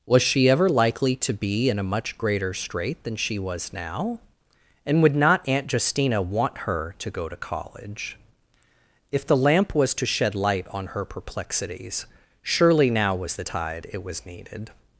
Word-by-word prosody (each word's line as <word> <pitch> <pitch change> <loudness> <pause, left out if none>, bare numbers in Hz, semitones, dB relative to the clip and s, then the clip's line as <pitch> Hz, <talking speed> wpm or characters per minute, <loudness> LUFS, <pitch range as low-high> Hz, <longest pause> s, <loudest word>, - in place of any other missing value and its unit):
Was 125 +2 +6
she 130 +1 +5
ever 175 +9 +6
likely 130 0 +3
to 130 - 0
be 105 +5 0
in 105 - -1
a - - -2
much 100 +4 -4
greater 100 -4 -1
strait 95 0 -5
than 115 -1 -6
she 110 -1 -2
was 90 -3 -6
now? 210 - -5 0.7
And 150 +3 +3
would 155 -2 +6
not 165 +5 +5
Aunt 135 +1 0
Justina 120 -2 +1
want 95 +3 -2
her - - -4
to - - -6
go - - -6
to - - -11
college? 105 +3 -9 0.9
If 140 0 -2
the 150 - +5
lamp 155 +9 +4
was 140 -3 +3
to 125 - -2
shed 115 - +1
light 100 -2 0
on 95 -1 -7
her - - -6
perplexities, - - -6 0.4
surely 165 -6 +5
now 105 -4 +2
was 90 -2 -5
the - - -7
tide 80 0 -6
it 95 -3 -8
was 90 -1 -8
needed. 105 +5 -13
115 Hz, 175 wpm, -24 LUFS, 95-140 Hz, 0.9 s, Was